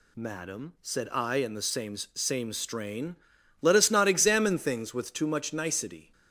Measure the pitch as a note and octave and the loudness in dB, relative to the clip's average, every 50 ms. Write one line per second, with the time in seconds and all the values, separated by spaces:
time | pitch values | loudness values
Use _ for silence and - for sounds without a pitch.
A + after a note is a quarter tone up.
0 | _ _ _ A#2 A2+ A2+ G#2 F#2 F2 F#2 F#2+ G#2+ C#3 E3+ - _ _ - - C#3 | _ _ _ -10 -8 -8 -8 -8 -10 -10 -10 -10 -12 -14 -16 _ _ -6 -6 -6
1 | A2+ - - C3 A#2+ A#2 B2+ C#3+ C3 A2+ G#2+ G#2 G#2 - - C3 A2 G#2 G#2 G2+ | -6 -4 -4 -2 -2 0 0 0 0 -2 -4 -6 -4 -4 -4 -4 -6 -6 -8 -10
2 | - _ _ - - - C#3 B2+ A#2+ A2+ G#2 - - - A#2 A#2 G#2 G2+ G#2 A2+ | -12 _ _ -6 -4 -2 -2 -2 -4 -4 -6 -6 -6 -6 -6 -6 -6 -6 -6 -6
3 | C#3+ E3+ F3 _ _ _ _ _ _ _ _ _ - D#3+ F#3 G#3 G3+ - G#3+ G#3 | -6 -8 -10 _ _ _ _ _ _ _ _ _ 4 6 8 8 6 6 6 6
4 | G3+ G3 F#3+ F#3+ - G#3 G#3+ A3 G#3+ G#3 F#3 D#3 - D3+ B2+ A2+ A2+ A2 - B2 | 6 6 4 6 4 4 4 4 4 2 0 0 0 -2 -2 -2 -4 -6 -6 -6
5 | A2+ - _ - D#3 D#3 D#3 D3 D3 - D#3 D#3 D#3 E3 D3+ - - G2 F2+ E2 | -6 -6 _ -2 -2 -2 -2 -2 -4 -4 -6 -4 -4 -2 -2 -2 -4 -6 -12 -16
6 | D#2 _ _ _ _ _ | -18 _ _ _ _ _